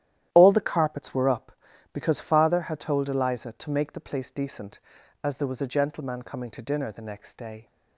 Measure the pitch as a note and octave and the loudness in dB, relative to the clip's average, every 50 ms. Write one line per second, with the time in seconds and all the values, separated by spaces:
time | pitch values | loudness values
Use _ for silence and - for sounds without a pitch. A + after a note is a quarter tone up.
0 | _ _ _ _ _ _ _ F3 F3+ G3 F#3+ G#3+ - - - F3 D#3+ - - C#3 | _ _ _ _ _ _ _ 10 10 10 8 4 -2 0 0 0 0 0 -2 -8
1 | - - - C3+ B2+ C3+ B2+ A#2 _ - _ _ _ - - - _ _ _ C#3+ | -10 -4 -2 0 2 2 0 0 _ -20 _ _ _ -20 -20 -20 _ _ _ -4
2 | - E3 D3 - - - D#3+ D3+ D#3 D#3+ E3+ F3 D#3+ - D#3+ - - - D3 C#3+ | -2 -2 -2 -2 0 2 4 4 4 4 2 -2 -2 -4 -8 -8 -4 -2 -2 -2
3 | C#3 C#3 C3+ C3+ C3 B2+ B2+ A2+ - A#2+ A2 _ - D3+ C#3+ C#3+ D3+ - - - | 0 0 0 0 0 0 -2 -4 -6 -12 -12 _ -6 -2 -2 -2 -2 -2 -6 -14
4 | _ - - C3+ B2+ - _ D3 C#3 C3+ - - G#2 G2 - - _ - - - | _ -6 -6 -6 -6 -6 _ -6 -6 -4 -6 -10 -12 -12 -14 -18 _ -20 -20 -20
5 | - _ _ _ - D3 C#3 - D3 B2+ C3 - C#3+ B2+ - D3 C#3+ D3 - - | -20 _ _ _ -6 -6 -4 -2 -4 -4 -2 -4 -6 -2 0 0 0 0 -2 -8
6 | C#3+ C3 B2 B2 B2+ - - B2+ B2 A#2 - - A2 C3+ C#3+ D3 C#3 A2+ G#2 - | -6 -6 -8 -8 -8 -10 -8 -8 -8 -8 -10 -10 -4 -4 -2 -2 -2 -6 -6 -8
7 | A2 G#2+ G#2 - - - - - A#2+ A2 - A2 A2+ _ _ _ _ _ _ | -10 -10 -10 -10 -12 -14 -12 -12 -12 -12 -12 -14 -16 _ _ _ _ _ _